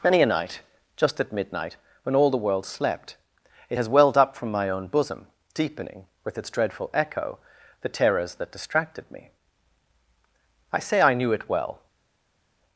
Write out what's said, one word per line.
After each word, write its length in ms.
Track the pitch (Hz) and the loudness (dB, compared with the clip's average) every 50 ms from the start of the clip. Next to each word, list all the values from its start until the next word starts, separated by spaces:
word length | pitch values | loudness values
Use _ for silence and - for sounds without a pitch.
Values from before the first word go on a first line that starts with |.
| - | 4
Many 200 | 180 185 175 147 | 4 6 6 6
a 20 | |
night, 360 | 117 92 82 85 - - - - _ _ _ _ _ _ | 4 4 0 -2 -4 -10 -14 -16 _ _ _ _ _ _
just 240 | - 156 143 - - | 0 0 0 0 -4
at 120 | 135 - | -6 -4
midnight, 460 | 110 104 95 - - 85 78 85 - _ _ _ _ _ _ | -4 -6 -6 -4 -6 -6 -6 -8 -10 _ _ _ _ _ _
when 120 | 135 135 | 0 2
all 160 | 135 147 143 | 2 2 2
the 140 | 131 123 104 | 2 0 0
world 200 | 104 98 95 95 | 0 -2 -2 -4
slept, 520 | - - - 143 123 95 - - - - _ _ _ _ _ _ _ _ - - _ | -8 -8 -4 -4 -4 -4 -4 -10 -20 -20 _ _ _ _ _ _ _ _ -20 -10 _
it 80 | - | -4
has 140 | 120 117 110 | -4 -2 4
welled 280 | 123 143 147 139 - | 6 6 6 8 6
up 200 | 147 135 - - | 4 4 4 0
from 120 | - 131 113 | -10 -8 -4
my 200 | 104 101 101 95 | -2 -2 -2 -2
own 180 | 95 95 95 | -4 -4 -6
bosom, 400 | 92 - 147 139 - - 104 104 _ _ _ _ _ | -2 -2 -2 -2 -2 -6 -12 -12 _ _ _ _ _
deepening, 520 | _ - 156 147 - - 95 - - 95 95 _ _ _ | _ -4 -4 -4 -6 -10 -12 -12 -12 -18 -20 _ _ _
with 160 | _ 107 - - | _ -8 -8 -8
its 120 | 104 - | -10 -6
dreadful 380 | - 120 113 101 - - 95 - | -2 -2 -2 -2 -2 -8 -10 -4
echo, 460 | - 143 151 151 - - - - - _ _ _ - _ - _ _ _ | -2 -2 -2 -2 -6 -8 -8 -8 -10 _ _ _ -20 _ -20 _ _ _
the 80 | - - | -10 -8
terrors 460 | - - 131 110 101 90 90 87 - | -2 2 2 4 4 2 -2 -4 -6
that 180 | _ 87 - | _ -10 -10
distracted 580 | - - - - - 160 165 160 _ - 160 _ | -10 -16 -14 -2 -2 -2 -2 -2 _ -16 -14 _
me. 200 | - - - - _ _ _ _ _ _ _ _ _ _ _ _ _ _ _ _ _ _ _ _ _ _ _ _ _ _ _ _ | -18 -18 -18 -20 _ _ _ _ _ _ _ _ _ _ _ _ _ _ _ _ _ _ _ _ _ _ _ _ _ _ _ _
I 80 | - - | -4 -4
say 220 | - - 220 202 | -2 0 2 4
I 140 | 170 139 127 | 6 4 4
knew 180 | 123 123 120 | 4 2 0
it 160 | 110 101 - - | 0 -2 -2 -2
well. 320 | 92 82 64 - - - _ _ _ _ _ _ _ _ _ _ _ _ _ _ _ _ _ _ _ | -2 -2 -2 -4 -10 -14 _ _ _ _ _ _ _ _ _ _ _ _ _ _ _ _ _ _ _